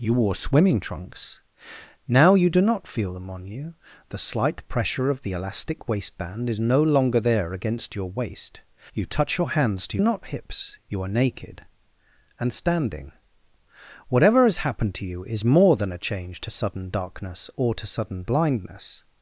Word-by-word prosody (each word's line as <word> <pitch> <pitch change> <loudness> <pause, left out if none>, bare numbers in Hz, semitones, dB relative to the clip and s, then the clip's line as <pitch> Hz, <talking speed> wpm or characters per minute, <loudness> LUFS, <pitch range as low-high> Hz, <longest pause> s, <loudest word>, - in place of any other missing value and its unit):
You 115 0 +1
wore 115 -5 +2
swimming 150 - +5
trunks. 90 0 -8 0.7
Now 140 +10 +8
you 180 -2 +5
do 180 - +3
not 210 +2 +1
feel 100 -6 -4
them 90 +1 -11
on 95 -1 -11
you; 140 - -10 0.3
the - - -8
slight - - 0
pressure 130 +2 0
of 135 -1 -5
the 100 -7 -6
elastic 95 - -4
waistband 105 +1 -4
is 110 -2 -3
no 120 +5 +3
longer 135 -6 +3
there 110 -6 0
against 110 +5 -4
your 95 -3 -5
waist. 115 +4 -5 0.3
You - - -3
touch 150 +2 0
your 175 - -1
hands 110 - +1
to - - -4
not 220 0 +1
hips. 410 +1 -6
You 100 - -5
are 95 - -5
naked. 120 +4 -2 0.7
And 120 0 -1
standing. 125 - 0 1.0
Whatever 205 - +6
has 225 -8 +4
happened 120 -8 -2
to 100 - -4
you 90 0 -8
is 110 0 -2
more 165 +7 +6
than 100 -3 -3
a 90 - -8
change 90 -2 -6
to - - -7
sudden 95 -1 -2
darkness 95 -1 -4
or 120 -3 0
to 110 - -5
sudden 100 -3 -1
blindness. 125 - -2
115 Hz, 170 wpm, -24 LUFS, 95-150 Hz, 1.0 s, Now